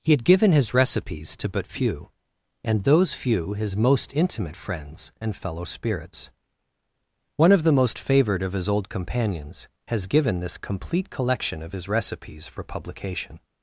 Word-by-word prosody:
He 160 - +2
had 145 -6 +4
given 190 - +6
his 140 -8 +3
recipes 95 -11 +1
to - - -1
but - - -4
few, - - -3 0.5
and 110 -3 0
those 165 - +5
few 105 -6 -1
his 105 -2 -3
most 130 +4 +2
intimate 115 - 0
friends 80 -6 -8
and 110 -2 -4
fellow 85 -2 -7
spirits. 85 - -4 1.0
One 165 +5 +6
of 195 -5 +6
the 160 - +4
most 130 -5 +3
favored 125 -9 +2
of 95 0 -3
his 95 -1 -2
old 105 -1 -1
companions 95 -5 -4 0.2
has 105 -5 -1
given 130 - +2
this 90 0 +2
complete 170 - -4
collection 130 - -1
of 80 +4 -11
his 95 -1 -7
recipes 100 -7 -2
for - - -10
publication. 95 -3 -8
105 Hz, 165 wpm, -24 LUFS, 90-135 Hz, 1.0 s, given